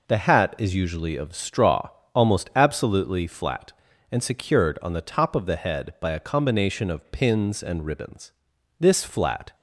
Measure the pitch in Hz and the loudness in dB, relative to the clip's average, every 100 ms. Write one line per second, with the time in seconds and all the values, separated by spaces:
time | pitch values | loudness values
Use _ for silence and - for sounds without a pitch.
0 | - 110 - 139 95 - 101 95 90 85 | -2 0 4 4 4 0 -2 0 -2 -4
1 | 82 69 76 - - - 104 65 - _ | -6 -6 -8 -10 -6 4 4 4 -2 _
2 | _ 127 113 95 - 131 143 - 120 98 | _ 2 4 4 2 4 4 4 0 0
3 | 62 92 85 - 78 62 - _ _ _ | 0 -2 -4 -4 -6 -6 -12 _ _ _
4 | _ 123 - 120 - 143 80 71 87 85 | _ -6 -4 -8 2 2 2 -2 -6 -6
5 | - - 160 143 92 80 92 76 67 - | -4 -2 0 -2 -2 -4 -2 -4 -8 -6
6 | 82 78 - 147 139 110 98 - 95 78 | -6 -4 -4 -2 0 2 0 -2 -4 -4
7 | _ - 127 110 101 104 - 87 76 73 | _ -2 2 2 0 -4 -6 -6 -4 -8
8 | - - - _ _ _ _ _ 170 185 | -10 -14 -20 _ _ _ _ _ 2 2
9 | - - 76 58 - _ | -2 -2 -2 -4 -10 _